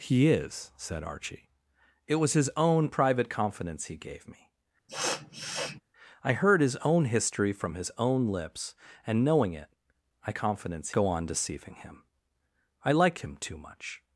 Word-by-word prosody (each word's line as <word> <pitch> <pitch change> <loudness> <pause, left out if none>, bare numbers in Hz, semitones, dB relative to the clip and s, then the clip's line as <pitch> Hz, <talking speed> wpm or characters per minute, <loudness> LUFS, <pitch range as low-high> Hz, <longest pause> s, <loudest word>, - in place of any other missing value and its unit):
"He 135 +3 +5
is," 155 - -1
said - - -8
Archie. - - -10 0.6
"It 150 - +2
was 155 -2 +3
his 145 -3 +4
own 160 -1 +4
private 130 -3 +2
confidence 100 -7 -4
he - - -11
gave - - -14
me. - - -22 1.7
I 130 -1 +2
heard 200 - +6
his 140 -1 +3
own 160 +1 +4
history 110 -3 +1
from 90 -5 -6
his 90 0 -5
own 125 0 +2
lips, 90 -6 -6 0.3
and, 115 +2 +2
knowing 140 - +4
it, 75 -2 -15 0.5
I - - -4
confidence 90 -7 -4
go 105 -3 +3
on 85 -3 -1
deceiving 80 - -4
him. - - -19 0.8
I 140 - +3
like 175 +2 +5
him 70 - -11
too - - -8
much." - - -12
120 Hz, 155 wpm, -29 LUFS, 95-150 Hz, 1.7 s, heard